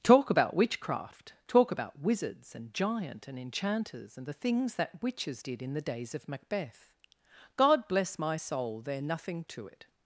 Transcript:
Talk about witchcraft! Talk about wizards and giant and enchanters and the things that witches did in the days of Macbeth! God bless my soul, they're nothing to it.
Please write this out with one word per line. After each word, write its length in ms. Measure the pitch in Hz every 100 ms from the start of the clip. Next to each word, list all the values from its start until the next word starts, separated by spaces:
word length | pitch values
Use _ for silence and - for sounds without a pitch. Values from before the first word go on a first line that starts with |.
Talk 280 | - 262 269
about 240 | 143 120
witchcraft! 760 | 165 226 - - 139 - - - - -
Talk 240 | 247 240
about 280 | - 110 -
wizards 560 | 156 226 123 92 -
and 180 | - 117
giant 540 | - 196 233 151 107 -
and 100 | 131
enchanters 800 | 127 - 202 214 220 123 104 -
and 80 |
the 80 | 127
things 400 | 147 247 240 254
that 300 | - 160 -
witches 400 | 247 247 - 123
did 200 | - 120
in 120 | 131
the 80 | 143
days 340 | - 120 120
of 140 | 147 -
Macbeth! 640 | 135 _ 208 135 - - _ _ _ _ - - -
God 280 | 269 302 -
bless 280 | 190 185 -
my 200 | 156
soul, 480 | 160 - 135 120 110
they're 180 | 123 139
nothing 440 | 143 165 - 170
to 220 | 160 - 98
it. 200 | - - _